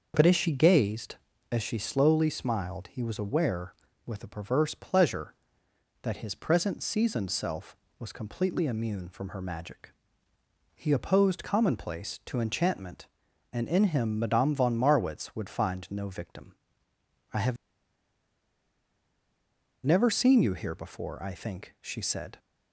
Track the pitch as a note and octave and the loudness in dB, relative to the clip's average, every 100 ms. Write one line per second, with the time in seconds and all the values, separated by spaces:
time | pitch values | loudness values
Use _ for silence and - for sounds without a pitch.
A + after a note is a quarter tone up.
0 | _ - D#3+ F#3 E3+ C3+ E3 F3 G2+ A2 | _ 4 6 6 0 4 6 6 4 -2
1 | - - _ _ _ A#2 - A2 - C3+ | -10 -16 _ _ _ -4 -2 -6 -2 2
2 | D3 D#3 D#3 - B2 A2 F2+ F2+ - - | 4 4 0 -2 -2 -2 -2 -8 -10 -6
3 | A#2 G#2+ G2+ C#3+ D3+ F2 F2+ _ _ _ | -4 -4 -2 0 0 -2 -6 _ _ _
4 | - G#2+ - G#2 G2+ C3 D3+ - - F#3 | -10 -8 -8 -10 -2 0 0 -4 0 4
5 | D#3 E2 - _ _ _ _ _ _ _ | 4 2 -8 _ _ _ _ _ _ _
6 | - - G#2+ - - E3+ - - - G#3+ | -6 -6 -8 -10 0 0 0 -6 -4 -2
7 | A3+ A#2+ F#2+ - G2 D#2 - - _ _ | 0 -2 -4 -4 -4 -6 -10 -20 _ _
8 | A2 - G#2+ - F#3 - D3+ A2+ A2+ G2+ | -14 -10 -12 -4 -2 0 -2 -2 -2 -4
9 | F2 - G2 G2 F#2 E2 E2+ - - _ | -6 -8 -8 -6 -6 -6 -8 -16 -20 _
10 | _ _ _ _ _ _ _ _ D3+ C#3 | _ _ _ _ _ _ _ _ 0 0
11 | - G3 G3 F#3 - G#3 A3 A2+ - E2 | 4 4 4 0 -2 0 2 0 -6 -8
12 | G2+ - - B2 A2+ - F3+ - F#2 - | -8 -12 -6 -4 -2 0 0 0 -8 -14
13 | - _ _ _ _ A#2+ A#2+ F3 G#3 C#3+ | -20 _ _ _ _ -6 0 2 4 2
14 | A2+ G#2+ A2 A#2 C#3+ C3+ B2 A#2 C3+ C#3+ | 0 0 2 2 2 2 2 4 4 4
15 | F2 D2+ - - G2 - G2+ F#2 - G2+ | 2 -6 -10 -8 -6 -2 -2 -2 -8 -8
16 | G2+ F#2 - - D#2 _ _ _ _ _ | -6 -8 -12 -14 -18 _ _ _ _ _
17 | _ _ _ A2 G#2+ A#2+ _ _ _ _ | _ _ _ -2 -2 -4 _ _ _ _
18 | _ _ _ _ _ _ _ _ _ _ | _ _ _ _ _ _ _ _ _ _
19 | _ _ _ _ _ _ _ _ C3 F3+ | _ _ _ _ _ _ _ _ 2 4
20 | A#3 - B3+ C4 B2 F2+ E2 E2 E2 - | 4 4 6 6 4 0 -4 -6 -10 -8
21 | E2+ D2+ F#2+ F2+ A2+ F2+ - _ - - | -8 -6 -8 -6 -8 -8 -12 _ -10 -8
22 | - F2+ D#2+ - _ _ _ | -6 -6 -8 -14 _ _ _